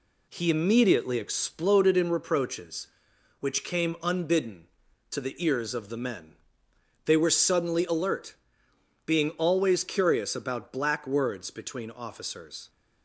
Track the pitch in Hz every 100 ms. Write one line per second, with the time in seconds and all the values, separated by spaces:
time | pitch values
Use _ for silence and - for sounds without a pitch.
0 | _ _ _ - 170 156 175 233 214 139
1 | 127 123 104 - - - 175 202 190 180
2 | 175 170 - 156 123 - 85 - - _
3 | _ _ _ _ 139 - - 175 170 165
4 | 170 180 156 165 117 90 82 _ _ _
5 | _ - 127 - 165 127 110 117 101 113
6 | 123 101 78 - _ _ _ _ _ _
7 | - 156 160 - - 180 170 165 175 165
8 | 190 160 - _ _ _ _ _ _ _
9 | - 160 151 - 165 185 190 180 - -
10 | 180 131 101 123 113 120 - 131 147 151
11 | 135 143 127 95 - - 104 127 113 120
12 | 117 - - 92 80 - - _ _ _